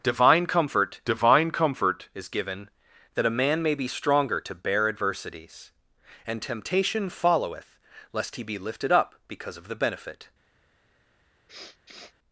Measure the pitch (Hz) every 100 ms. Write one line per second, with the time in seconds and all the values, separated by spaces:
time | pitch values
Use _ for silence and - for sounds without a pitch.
0 | 123 120 127 165 175 175 147 104 98 -
1 | - 113 117 139 165 - 156 131 95 92
2 | - 98 92 107 95 95 101 _ _ _
3 | _ - 113 117 135 160 160 143 127 -
4 | 147 143 135 87 - 87 101 101 107 104
5 | 98 98 90 82 80 - - _ _ _
6 | - - - 113 - 113 - 185 185 220
7 | 196 - 175 160 92 80 - _ _ -
8 | - 110 - - 110 101 98 - 135 175
9 | - _ _ 104 - 85 90 113 127 90
10 | - 78 - _ _ _ _ _ _ _
11 | _ _ _ _ _ - - _ - -
12 | - _ _